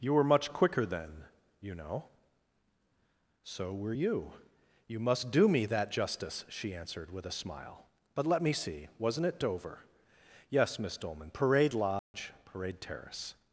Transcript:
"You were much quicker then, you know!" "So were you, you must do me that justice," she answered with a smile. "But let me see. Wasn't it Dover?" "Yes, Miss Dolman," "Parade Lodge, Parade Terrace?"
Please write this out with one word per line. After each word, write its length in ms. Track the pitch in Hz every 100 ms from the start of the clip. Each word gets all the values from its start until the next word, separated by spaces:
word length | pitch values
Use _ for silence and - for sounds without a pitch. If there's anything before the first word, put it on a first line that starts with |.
"You 120 | 123
were 80 | 147
much 280 | 143 147 -
quicker 320 | - 180 139
then, 420 | 107 87 80 78 76 _ _ _
you 160 | 101
know!" 300 | 87 78 113 - _ _ _ _ _ _ _ _ _ _ _ _ _
"So 280 | - - 92
were 220 | 98 104
you, 400 | 120 196 180 76 - - _ _ _ _
you 140 | 113
must 320 | 120 123 127
do 160 | 135 214
me 180 | 151 107
that 240 | 110 101
justice," 540 | - 98 - 87 - -
she 240 | - 107
answered 380 | 87 85 87 82
with 160 | 92 87
a 140 | -
smile. 460 | 90 73 67 - - _ _
"But 100 | -
let 160 | 151 170
me 120 | 165
see. 340 | 147 - 76 73 -
Wasn't 300 | 113 123 170
it 140 | 170
Dover?" 400 | 123 90 85 - - _ _ _ - - _
"Yes, 280 | 135 113 -
Miss 180 | 98 -
Dolman," 340 | 90 78 78
"Parade 440 | - 135 139 147
Lodge, 580 | 117 101 98 _ - - -
Parade 360 | - 95 92 92
Terrace?" 540 | - - - - - - _